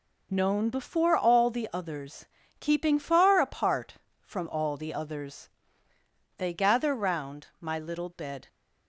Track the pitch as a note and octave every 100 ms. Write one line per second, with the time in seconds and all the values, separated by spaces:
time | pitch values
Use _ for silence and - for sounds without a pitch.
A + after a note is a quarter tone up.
0 | _ _ _ F#3+ F#3+ G#3 A3 C4 - E4
1 | E4 E4+ A#3 A#3+ A#3+ A#3+ A3+ F3+ E3 D3
2 | C#3 - - _ _ _ - D4+ D#4 D4
3 | - E4+ F#4+ G4 C#4 - G3+ C#3 A#2 -
4 | _ _ _ G3+ E3+ D#3 D#3 C#3+ D#3 B2+
5 | D3+ D3 C#3 - - _ _ _ _ _
6 | _ _ _ - F3+ E3 G3 A#3+ D4+ B3+
7 | G3 E3+ C#3 D3 - _ D#3+ D#3+ D#3 E3+
8 | F3 - C#3+ C#3 - _ _ _